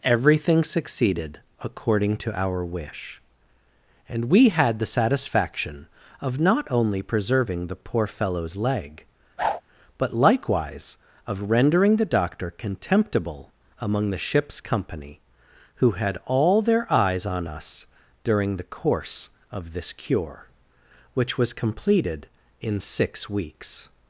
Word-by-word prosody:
Everything 150 +6 +5
succeeded 100 - 0 0.2
according 105 -1 0
to 110 +1 -5
our 95 -1 -2
wish, 85 -3 -9 0.9
and 115 +2 -4
we 240 +6 +9
had 140 - +2
the 110 - 0
satisfaction 115 - 0 0.3
of 130 0 -3
not 190 - +3
only 110 -5 +1
preserving 105 -5 0
the 95 - -7
poor 110 -3 -2
fellow's 90 -4 -4
leg, 100 - -3 1.0
but - - -1
likewise - - +2 0.3
of 100 +1 -4
rendering 175 - +5
the 225 - +2
doctor 90 - -1
contemptible 95 - -2 0.3
among 105 0 -1
the 95 - -3
ship's 145 0 0
company, 80 - -6 0.6
who 120 -3 +4
had 100 -2 -3
all 170 +12 +4
their 230 +1 +2
eyes 95 -1 +3
on 90 -3 -3
us 80 -1 -6 0.4
during 100 -3 +1
the 90 - -11
course - - -2 0.2
of 85 -5 -10
this 90 - -3
cure, - - -4 0.6
which 125 +1 -1
was 120 -1 +3
completed 120 - -1 0.3
in 105 -3 -3
six - - 0
weeks. 100 -7 -4
105 Hz, 120 wpm, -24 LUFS, 90-135 Hz, 1.0 s, we